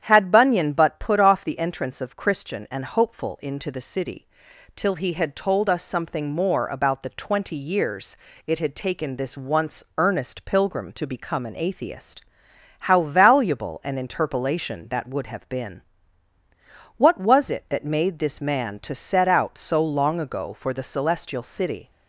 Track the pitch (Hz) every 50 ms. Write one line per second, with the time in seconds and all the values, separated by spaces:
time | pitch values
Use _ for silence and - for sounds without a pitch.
0 | - - 220 214 196 180 185 220 254 277 247 190 151 147 143 165 160 143 - _
1 | - - 208 202 202 196 196 - - 165 - - 165 175 170 - - 139 - -
2 | 131 123 - - - 202 196 - - - - 104 104 - 127 135 131 - - 226
3 | 233 - - - 139 104 87 - - 139 139 139 - 147 127 127 - - - 190
4 | 175 120 98 - _ _ _ _ _ - - - - - _ - - 202 190 151
5 | 180 180 160 165 175 143 - - - 196 190 196 214 208 180 170 - - - 175
6 | 165 - - 156 147 147 143 165 190 196 165 127 113 - 127 131 143 139 135 -
7 | - 131 _ - - - 208 202 196 - 165 143 139 147 185 202 160 113 101 95
8 | - - - - - - - - _ - 160 156 165 143 139 - - 190 180 -
9 | 156 139 131 123 135 131 - 139 131 131 151 156 160 151 - - - _ _ -
10 | 170 196 196 156 123 - - - _ - - 196 196 196 - 127 98 85 - -
11 | 160 135 135 - - - - 139 123 113 98 - 160 185 185 - 123 92 65 -
12 | - - - - _ _ _ _ _ _ _ - - - _ _ - - 185 180
13 | 165 147 143 180 190 220 254 285 247 185 139 - 107 87 80 - - 151 135 135
14 | 127 127 - - 160 143 - 123 123 135 156 175 - - 113 87 82 107 123 120
15 | - 123 135 143 123 - 113 104 - _ 131 127 120 101 87 107 _ _ _ _
16 | _ _ _ _ _ _ _ _ _ _ _ _ _ _ - - - - _ _
17 | 233 320 349 - 190 208 254 277 277 - 143 - _ _ 147 120 - 147 156 151
18 | 170 190 170 151 160 143 - - 147 147 143 135 120 107 101 101 - - 135 -
19 | - - - 185 180 180 180 156 113 98 _ - - - 165 156 160 160 143 143
20 | 139 151 165 170 156 127 - 98 90 82 101 - - 135 127 127 175 - - 147
21 | 135 156 170 165 - - - 123 117 - - - 190 160 117 87 - _ _ _
22 | _